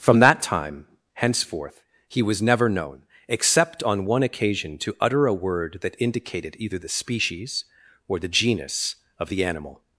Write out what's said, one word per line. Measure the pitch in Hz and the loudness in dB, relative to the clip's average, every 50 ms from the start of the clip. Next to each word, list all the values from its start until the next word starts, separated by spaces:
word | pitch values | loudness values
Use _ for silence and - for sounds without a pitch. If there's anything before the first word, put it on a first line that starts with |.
From | - - 110 113 | 6 6 8 10
that | 123 135 156 - | 10 10 8 6
time, | - - 104 82 73 76 73 71 71 _ _ _ _ _ _ | 0 -4 -2 -4 -4 -6 -10 -14 -18 _ _ _ _ _ _
henceforth, | - 120 120 120 - - - - 80 71 69 - - _ _ _ _ _ | -2 -2 0 0 -2 -4 -4 -6 -8 -8 -10 -14 -18 _ _ _ _ _
he | _ - 127 113 | _ -2 0 0
was | 104 107 92 | 0 0 0
never | 107 117 123 113 120 | 4 4 4 4 4
known, | 113 101 92 80 69 69 67 _ _ _ - _ | 2 2 -2 -4 -6 -10 -16 _ _ _ -20 _
except | - 120 - - - - 160 170 170 - - 131 | -4 -4 0 2 2 4 4 2 2 -2 -4 -2
on | 117 101 98 95 | -2 -2 0 0
one | 98 117 131 135 | 0 0 0 0
occasion, | - - - 113 104 104 - - 80 76 76 | -2 -2 -2 -2 0 0 -2 -6 -8 -10 -8
to | - 107 - _ | -8 -8 -4 _
utter | - 120 127 143 143 | -2 0 2 2 2
a | 127 101 87 | 2 0 -2
word | 90 95 90 85 85 80 90 92 | -2 -2 -2 -2 -4 -6 -8 -6
that | - 92 - - | -8 -8 -4 -2
indicated | 120 120 117 123 - - - 90 78 78 - | -2 -2 -2 -4 -8 -6 -8 -8 -8 -8 -10
either | - 110 104 95 90 | -8 -8 -6 -6 -8
the | 82 - | -8 -6
species, | - - - - 120 110 - - 85 85 107 139 - - - _ _ _ _ - _ _ _ - | -8 -8 -6 -6 -4 -4 -4 -4 -6 -10 -10 -8 -8 -8 -10 _ _ _ _ -20 _ _ _ -6
or | 98 87 | -4 -4
the | 87 87 85 | -4 -2 -2
genus, | - 104 120 113 85 69 67 - - - - - _ _ _ _ _ | 2 2 2 0 0 -2 -6 -6 -6 -6 -6 -8 _ _ _ _ _
of | 85 - | -6 -4
the | 101 95 92 | -2 0 0
animal. | 90 85 78 73 69 67 - _ _ _ | 0 -2 -6 -8 -14 -16 -20 _ _ _